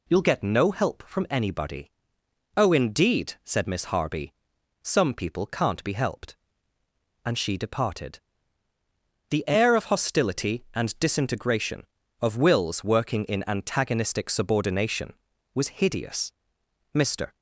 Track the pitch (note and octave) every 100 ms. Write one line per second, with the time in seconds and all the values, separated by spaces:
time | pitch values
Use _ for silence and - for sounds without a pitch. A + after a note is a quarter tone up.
0 | _ F3+ F3+ C3+ G2+ A2 F3+ - G3+ -
1 | - - G3 C3+ G#2 E2+ D2 C#2+ - _
2 | _ _ _ _ _ - G#3 D#3 A#2+ G#2+
3 | G#3+ E3+ E2 - - A2+ F#2 F#2 - F2+
4 | D#2+ D#2 C#2+ _ _ _ _ _ - -
5 | D#3+ A#2 F2 - G2+ - D3+ F2 - G2
6 | A#2+ - - - _ _ _ _ _ _
7 | _ _ A#2+ A#2 - F#2+ A2+ - G#2+ -
8 | C#2+ - _ _ _ _ _ _ _ _
9 | _ _ _ D3 C#3+ D3+ A#3+ A#3 - G3+
10 | - - A2+ - G#2 A#2 - A2+ A2+ -
11 | D#3+ - C3+ G#2+ A#2+ A2+ - F#2+ - _
12 | _ _ A#2 A2 D#3+ C3+ E2 - G2 A2
13 | A#2 A2 G#2+ G2+ G#2 G2+ - - C3+ A2+
14 | A2 - - - G2 G#2+ G2+ F#2 A2 -
15 | - - _ _ _ B2+ C#3 - F#3+ F#2
16 | - - - _ _ _ _ _ _ D3
17 | C#3 - - _